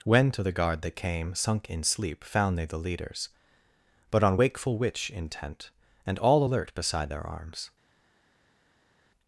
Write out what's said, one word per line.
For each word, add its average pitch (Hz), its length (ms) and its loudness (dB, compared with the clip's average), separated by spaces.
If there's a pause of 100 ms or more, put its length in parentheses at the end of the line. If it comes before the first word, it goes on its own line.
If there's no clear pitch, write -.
When 127 280 6
to 104 120 -4
the 92 80 2
guard 85 300 0
they 82 100 -4
came, 85 440 -4
sunk - 340 0
in 82 140 -6
sleep 82 400 -2
Found 98 340 2
they 82 80 0
the 78 140 -8
leaders; - 500 -6 (800)
but 107 140 4
on 95 160 6
wakeful 123 420 2
witch - 320 -4
Intent, 76 600 -10 (360)
and 95 120 -2
all 139 260 4
alert 123 320 -2
beside 76 360 -4
their 76 180 -8
arms. 80 440 -12 (1600)